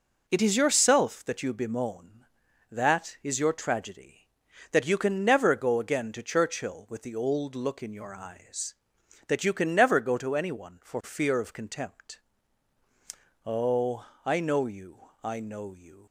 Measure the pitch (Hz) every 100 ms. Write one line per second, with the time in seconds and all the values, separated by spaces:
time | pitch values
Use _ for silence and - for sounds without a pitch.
0 | _ _ _ 185 214 202 285 - - 269
1 | 131 - - 120 135 117 117 117 120 90
2 | 87 107 _ _ _ _ _ 110 131 165
3 | - - 143 127 151 160 - 113 98 92
4 | 69 _ _ _ _ - - 160 143 196
5 | 202 196 202 269 208 135 127 117 110 139
6 | 113 110 - 165 165 - 113 90 - 110
7 | 123 113 127 147 143 131 131 135 113 104
8 | 101 95 95 90 - - - _ _ _
9 | _ - - 143 190 190 165 175 254 160
10 | 120 120 131 143 180 117 90 90 - 123
11 | - - 143 127 107 - 110 - 123 -
12 | - - _ _ _ _ _ _ _ _
13 | _ - _ _ 113 113 123 123 123 117
14 | - _ 131 165 160 143 127 98 92 78
15 | - _ 110 113 107 107 101 92 87 95
16 | 104